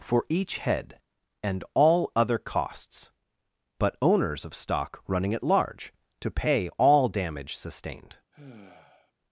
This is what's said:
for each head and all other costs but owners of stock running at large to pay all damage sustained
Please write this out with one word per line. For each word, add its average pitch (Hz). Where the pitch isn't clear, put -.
for -
each 185
head -
and 95
all 160
other 117
costs -
but 101
owners 135
of 78
stock -
running 95
at 113
large -
to -
pay 113
all 135
damage 80
sustained -